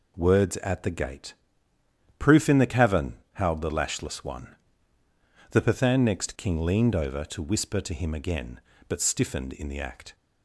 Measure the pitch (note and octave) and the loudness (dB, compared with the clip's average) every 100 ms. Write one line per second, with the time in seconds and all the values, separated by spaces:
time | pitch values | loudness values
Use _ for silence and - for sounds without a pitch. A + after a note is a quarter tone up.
0 | _ - F2 G2 G2 G2+ G2 F2+ G2+ E2 | _ 0 4 4 4 -2 -6 -4 -6 -6
1 | C2+ C2+ - _ _ _ _ _ _ _ | -8 -8 -18 _ _ _ _ _ _ _
2 | _ _ - D3+ D3+ C#3 A#2+ B2 A#2 F#2 | _ _ 6 6 6 4 4 4 4 4
3 | C2 A1+ _ - F#2 D#2 D#2+ D#2 C#2 - | -2 -10 _ -2 -2 0 -4 -4 -4 -6
4 | D2+ - C#2+ B1+ B1 _ _ _ _ _ | -10 -10 -10 -12 -16 _ _ _ _ _
5 | _ _ _ _ _ A2+ A#2+ G#2+ B2+ C3 | _ _ _ _ _ 0 2 0 2 4
6 | A#2+ F#2 - - - D#2+ E2 G2+ A#2 F#2+ | 2 0 -6 -6 -4 -2 0 2 2 2
7 | C#2 C#2 D2 - D2 G#2+ - G2+ - E2 | -2 -6 -8 -10 -4 -4 -2 -6 -6 -6
8 | E2+ D#2 F2 D#2+ B1 A#1+ _ _ _ A2+ | -6 -6 -4 -6 -6 -16 _ _ _ -4
9 | - - B2 D2 C2 - D2 C#2 C2+ - | -4 -2 -4 -4 -8 -10 -10 -8 -10 -12
10 | - _ _ _ | -20 _ _ _